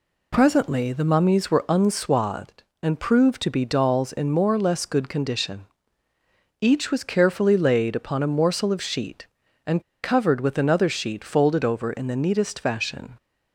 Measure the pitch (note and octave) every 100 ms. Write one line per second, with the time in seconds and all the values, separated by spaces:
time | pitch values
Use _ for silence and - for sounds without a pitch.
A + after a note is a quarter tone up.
0 | _ _ _ - C#4 D4 - C3+ B2 B2+
1 | D#3 D#3 F3+ F#3+ - D#3 - F3 G3+ -
2 | - C3 G#2+ G2 - _ _ _ D#3+ D#3
3 | - A#3+ C4 B3 D#3+ C3 B2 C#3 C3 B2+
4 | C3 - D3 D#3 G3+ A3 F#3 F3 - C#3+
5 | C3 D3+ C#3 A#2 - G2 G2 _ _ _
6 | _ _ _ _ _ _ A3 D4 - C4+
7 | - F#3 F3+ - G3+ G3+ D3 A#2+ A2+ A2+
8 | - C3+ D3 D3 E3+ F3 G3+ F#3+ - -
9 | G#2 - - _ _ _ - E3 _ _
10 | - B3+ G#3 B2+ C3+ D3+ C#3 F3 F3+ -
11 | A2+ G#2+ - D3+ D3 D#3+ B2 A#2 A#2 -
12 | C3 B2+ D#3+ G3+ G3+ - C3 A2+ - -
13 | - B2 _ _ _